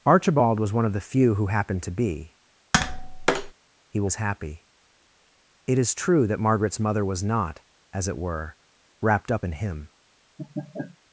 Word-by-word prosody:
Archibald 145 - +6
was 105 -1 -1
one 115 0 +3
of 105 - 0
the 105 - -3
few 125 +2 +3
who 105 0 0
happened 100 -2 -1
to 100 - -6
be. 85 -6 -3 1.6
He 105 - -2
was 100 -2 +1
happy. 100 -8 -6 1.0
It 130 0 +2
is 125 -5 +4
true 160 -10 +3
that 105 0 -1
Margaret's 110 -2 +2
mother 105 -1 0
was 95 0 -3
not, 100 -7 -1 0.3
as 95 0 -2
it - - -4
were, 80 -2 -6 0.5
wrapped 110 +2 +2
up 110 -4 -1
in 95 - -3
him. 80 -4 -7
105 Hz, 150 wpm, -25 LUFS, 95-115 Hz, 1.6 s, Archibald